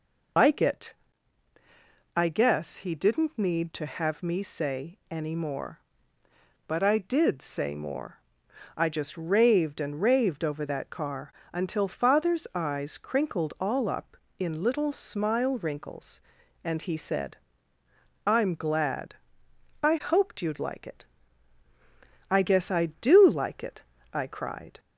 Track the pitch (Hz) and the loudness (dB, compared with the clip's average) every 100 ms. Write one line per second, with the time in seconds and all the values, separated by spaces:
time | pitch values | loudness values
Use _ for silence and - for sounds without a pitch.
0 | _ _ _ 165 254 - 151 - - - | _ _ _ 4 4 6 0 0 -14 -20
1 | _ _ _ _ _ _ _ _ _ _ | _ _ _ _ _ _ _ _ _ _
2 | _ - 170 160 247 160 170 - 185 156 | _ -2 0 2 2 2 -2 -8 -6 0
3 | 190 233 311 - 190 170 170 - 151 - | 0 2 -2 0 -2 0 -4 -6 -8 -2
4 | 160 151 170 180 202 - 147 135 160 - | -2 -2 -4 -4 -4 -4 -4 -2 -8 -14
5 | _ 160 156 165 156 139 65 160 _ _ | _ -6 -4 -4 -4 -6 -8 -12 _ _
6 | _ _ _ _ _ _ - 165 196 220 | _ _ _ _ _ _ -6 0 2 2
7 | - 269 320 135 - - 147 147 147 139 | 2 2 2 0 -8 -4 -4 -4 -6 -8
8 | - - _ _ _ - - - 165 156 | -10 -16 _ _ _ -20 -18 -4 -2 -2
9 | 143 - 165 202 240 202 156 147 147 147 | -6 -8 0 4 6 4 2 -2 -6 0
10 | 208 262 226 143 156 147 147 139 - - | 2 4 2 0 -2 -2 -2 -4 -6 -6
11 | 147 135 143 - - 175 185 214 196 - | -6 -6 -10 -18 -8 -4 -2 -2 -2 0
12 | 247 294 349 339 - 180 160 143 147 - | 2 4 2 -2 -4 -4 -2 -4 -6 -10
13 | - 269 302 196 156 - 190 254 214 123 | -2 0 0 -2 -2 -2 -2 0 -2 -4
14 | - - _ _ 175 156 202 285 294 285 | -8 -20 _ _ -4 0 -2 0 -2 -4
15 | - 202 208 233 254 254 170 147 - - | -6 -2 0 0 0 -2 -4 -4 -8 -12
16 | - - _ _ _ _ - 160 - 160 | -14 -18 _ _ _ _ -4 -4 -2 -6
17 | - 151 69 - _ _ _ _ _ _ | -2 -4 -4 -10 _ _ _ _ _ _
18 | _ _ - 226 202 165 156 156 147 127 | _ _ 0 2 0 -2 -2 0 0 -2
19 | - - _ - - - - - 302 320 | -8 -18 _ -20 -20 -20 -20 -2 0 0
20 | - 370 392 - 165 151 139 - - - | 2 2 2 -2 -4 -4 -6 -6 -14 -16
21 | - _ _ _ _ _ _ _ _ _ | -20 _ _ _ _ _ _ _ _ _
22 | - _ _ 196 190 185 - 180 165 - | -20 _ _ 0 4 2 2 0 0 -2
23 | 240 381 370 160 131 - - - _ _ | 6 8 8 6 -4 -6 -12 -12 _ _
24 | _ 147 135 - 131 - - - _ | _ -6 -6 -6 -8 -8 -12 -20 _